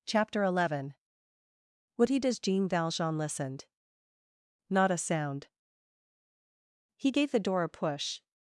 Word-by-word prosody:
CHAPTER 215 Hz, -1 st, +2 dB
eleven, 165 Hz, -7 st, 0 dB, 1.0 s
WHAT 235 Hz, -1 st, +5 dB
HE 275 Hz, 0 st, +3 dB
DOES 255 Hz, -4 st, 0 dB
Jean 195 Hz, -1 st, +1 dB
Valjean 165 Hz, -2 st, 0 dB
listened. 145 Hz, -3 st, -5 dB, 1.0 s
Not 190 Hz, 0 st, +4 dB
a 180 Hz, -, +1 dB
sound. 150 Hz, -4 st, -2 dB, 1.5 s
He 275 Hz, -, +2 dB
gave 290 Hz, +2 st, +2 dB
the 240 Hz, -, +4 dB
door 185 Hz, -3 st, 0 dB
a 160 Hz, -, -3 dB
push. 150 Hz, -4 st, -3 dB
180 Hz, 120 wpm, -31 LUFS, 155-215 Hz, 1.5 s, WHAT